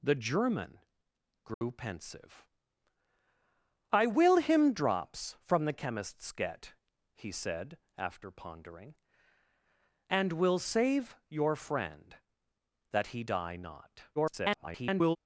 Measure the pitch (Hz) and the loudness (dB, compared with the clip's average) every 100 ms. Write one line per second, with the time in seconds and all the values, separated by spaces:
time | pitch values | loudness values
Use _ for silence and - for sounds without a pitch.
0 | - 143 110 160 247 165 85 - _ _ | 2 0 0 0 2 0 -4 -12 _ _
1 | _ _ _ _ - 110 117 123 120 90 | _ _ _ _ -14 -6 -6 -4 -8 -8
2 | - - - - _ _ _ _ _ _ | -12 -16 -18 -20 _ _ _ _ _ _
3 | _ _ _ _ _ _ _ _ _ 208 | _ _ _ _ _ _ _ _ _ 4
4 | 233 220 349 359 - 320 294 202 139 92 | 4 6 6 6 6 6 6 4 2 2
5 | - - - - - 170 151 139 139 110 | -2 -10 -12 -14 0 2 2 -4 -4 -4
6 | - - - - 90 - - _ _ _ | -8 -12 -16 -6 -6 -6 -18 _ _ _
7 | _ _ 107 - 98 82 120 165 _ - | _ _ -12 -6 -6 -6 -8 -14 _ -8
8 | 92 - 98 90 90 82 82 85 113 156 | -8 -8 -16 -14 -14 -14 -16 -16 -18 -20
9 | _ _ _ _ _ _ _ _ _ _ | _ _ _ _ _ _ _ _ _ _
10 | _ 190 196 160 180 180 - 226 254 277 | _ 0 0 2 2 2 0 0 2 0
11 | 247 - _ 151 151 156 - 139 85 73 | -4 -16 _ 0 0 0 -4 -4 -4 -10
12 | - - _ _ _ _ _ _ _ 104 | -20 -20 _ _ _ _ _ _ _ -2
13 | - 120 113 95 85 87 87 73 - - | -2 -6 -2 -2 -2 -8 -10 -14 -20 -20
14 | - 151 156 - - 208 - 170 123 196 | -8 -2 -2 0 -2 -2 -6 -6 -2 2
15 | 165 165 | 2 2